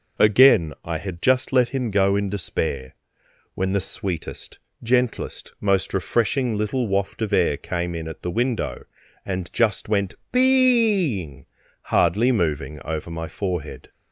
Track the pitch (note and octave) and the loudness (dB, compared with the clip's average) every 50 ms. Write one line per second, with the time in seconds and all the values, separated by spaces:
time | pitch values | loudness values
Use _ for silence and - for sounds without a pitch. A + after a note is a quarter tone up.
0 | _ _ _ - A2 A2 G2+ - C3 C#3 B2 F#2 E2 D#2 C#2+ _ _ F2 E2 D#2 | _ _ _ 2 2 2 6 6 6 8 6 4 0 -4 -8 _ _ -4 -4 -4
1 | D#2+ G2 E2+ E2+ - B2+ C3 B2+ - - C3 C3 B2 - - C3 B2+ A2+ F#2+ G2+ | -4 -6 -6 0 2 2 2 2 0 0 2 2 2 2 -2 -4 -2 0 2 2
2 | G2 G2 G2 G2+ G2+ G2 G2 G2 - - _ F2+ E2 D#2 C#2+ C2 C2 C2 _ _ | 2 4 2 0 0 -2 -2 -4 -4 -2 _ 0 0 0 -2 -6 -8 -14 _ _
3 | _ _ _ _ _ _ _ _ _ _ _ - F#2+ F#2 F#2+ G2 - - - - | _ _ _ _ _ _ _ _ _ _ _ -2 -2 0 0 0 0 0 -2 0
4 | - G2 F2 D#2 - - C2 - - - - _ _ _ _ _ A#2+ A2 B2 B2 | 0 -2 -2 -2 -4 -8 -10 -10 -12 -14 -16 _ _ _ _ _ 0 2 2 2
5 | B2+ A#2+ - - D2+ - - - - - _ _ G2+ G2+ G2 F#2+ - - - F#2+ | 2 0 -4 -6 -6 -6 -6 -10 -12 -14 _ _ 0 2 2 2 0 -2 -4 -4
6 | - - - B2 A2 - - C3+ B2+ B2 A2 G#2 G#2+ G#2 - C3 B2 G#2 F#2+ G2 | -4 2 0 0 2 2 -2 -2 -2 0 0 -2 -2 -2 0 -2 0 2 0 0
7 | F#2+ - - - A2 G2 G#2 F#2+ F2 D#2+ D2 C#2+ - - F#2 F2 F2 F2 F2 E2 | 0 -2 -6 -6 -2 0 2 2 2 0 -2 -4 -6 -6 -4 -2 -2 -2 -4 -4
8 | D#2+ D#2+ D2+ _ - F2+ F2 A2 B2 C3+ A#2+ F2+ D#2 C2 B1 B1+ C2 _ _ _ | -4 -6 -8 _ -6 -2 0 0 0 0 0 -2 -2 -4 -6 -10 -14 _ _ _
9 | _ _ _ _ _ G2+ F#2+ F#2 F2+ - _ - A#2 G#2+ - - - - G#2+ G2+ | _ _ _ _ _ -4 -4 -4 -4 -6 _ 2 2 2 2 -4 -2 0 0 0
10 | G2+ F#2 - _ _ _ - B3+ C4 C4 C4 C4 B3+ B3+ B3 A#3+ A#3 A3 G#3 G3 | 0 -2 -8 _ _ _ 0 0 2 2 2 2 2 2 2 2 2 2 2 0
11 | F3+ C#3+ G#2+ F#2+ E2+ D2 C2+ C2+ C#2 _ _ _ _ _ _ _ _ - A2+ G2+ | 0 0 -2 -2 -4 -6 -10 -14 -16 _ _ _ _ _ _ _ _ 0 4 4
12 | F2+ E2+ E2+ G2+ A#2 C3 B2+ G#2 F2 D#2+ D2+ C#2 C#2 C2+ D2+ D2+ - D#2 D#2+ D#2 | 4 4 4 2 2 2 4 4 2 2 0 -2 -6 -8 -8 -10 -4 -4 -4 -4
13 | - E2+ E2 E2 E2 E2 - - G2+ F#2 F2+ E2 D2 D2+ C2+ C2+ - - _ _ | -4 -4 -4 -4 -4 -6 -4 -4 -2 -2 -2 -2 -4 -6 -10 -10 -14 -20 _ _
14 | _ _ | _ _